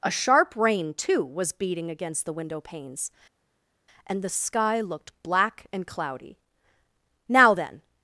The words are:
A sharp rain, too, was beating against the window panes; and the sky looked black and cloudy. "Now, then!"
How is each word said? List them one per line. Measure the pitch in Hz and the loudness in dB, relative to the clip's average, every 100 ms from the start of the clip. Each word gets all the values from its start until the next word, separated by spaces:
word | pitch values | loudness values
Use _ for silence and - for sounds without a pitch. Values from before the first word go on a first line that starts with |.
A | - | -4
sharp | - - 277 359 | -2 4 4 4
rain, | 220 220 202 156 | 0 0 0 -4
too, | 151 - 269 | -4 0 0
was | 139 151 175 | 0 -4 -6
beating | - 190 170 165 | -4 -4 -4 -6
against | 156 170 156 | -8 -6 -6
the | - | -6
window | 156 160 156 | -8 -8 -10
panes; | - 160 139 135 - _ _ _ _ _ _ _ _ _ - | -12 -14 -14 -10 -10 _ _ _ _ _ _ _ _ _ -6
and | 196 | -6
the | 185 | -4
sky | - - 233 220 226 | -4 -2 0 0 0
looked | 202 156 - _ | -4 -8 -10 _
black | 165 180 214 - - | 0 2 2 -2 -10
and | 196 180 | -8 -8
cloudy. | - 151 131 - - _ _ _ _ _ _ _ _ - | -6 -6 -8 -14 -20 _ _ _ _ _ _ _ _ 2
"Now, | 254 240 | 8 8
then!" | 180 156 151 _ _ | 6 -2 -10 _ _